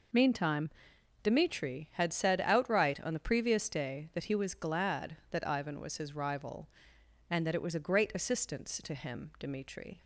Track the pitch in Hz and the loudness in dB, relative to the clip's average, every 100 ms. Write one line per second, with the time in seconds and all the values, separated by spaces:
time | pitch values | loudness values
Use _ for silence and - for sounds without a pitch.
0 | _ 240 262 240 165 147 156 - - - | _ 6 6 6 0 0 -2 -6 -20 -20
1 | _ _ 214 254 349 - 139 131 160 - | _ _ 2 4 4 0 -4 -6 -8 -2
2 | 175 - 196 185 - 208 - 208 147 139 | 0 2 2 2 4 4 4 4 4 2
3 | - 160 - 233 233 214 - 160 135 139 | -4 -4 2 2 4 2 0 -4 -4 -6
4 | 160 175 - 208 190 - 160 160 190 139 | -6 -6 -2 0 0 -4 -2 0 0 -2
5 | - 160 - 170 - 143 147 143 143 - | -6 -12 -6 -4 -2 -2 -4 -8 -8 -6
6 | 151 147 143 143 135 - - - - - | -6 -4 -2 -4 -6 -10 -14 -20 -20 -20
7 | - - _ 170 160 165 175 160 151 196 | -20 -20 _ 0 2 0 0 -4 2 2
8 | 214 180 - 170 - 139 - - - 139 | 4 -2 -2 -2 -2 -6 -8 -10 -8 -6
9 | 139 120 151 - 139 135 135 - - 185 | -6 -8 -10 -10 -8 -8 -10 -12 -12 -14